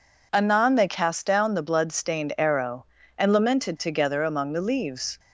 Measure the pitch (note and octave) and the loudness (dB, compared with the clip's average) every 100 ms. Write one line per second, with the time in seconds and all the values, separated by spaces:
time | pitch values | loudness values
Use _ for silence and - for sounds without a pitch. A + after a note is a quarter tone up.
0 | _ _ _ G3+ G#3 G#3 B3 C4 F#3+ - | _ _ _ 0 4 4 4 4 2 2
1 | E3+ E3 - G3 A3 F#3+ D3+ D#3+ E3 - | -2 0 0 2 2 -2 0 0 0 -4
2 | - D#3+ D3 - D#3 C#3+ B2 B2 - _ | -4 -4 -4 0 0 0 -2 -8 -14 _
3 | _ - G3 G#3 A3+ C4 - E3 E3+ D#3 | _ -2 2 4 4 0 -2 -6 -4 0
4 | C#3+ C#3+ D#3+ D3+ C#3+ D#3+ G3 C4+ E3 B2+ | 0 0 -2 -2 -4 -4 -2 -4 -4 -8
5 | - - _ | -10 -12 _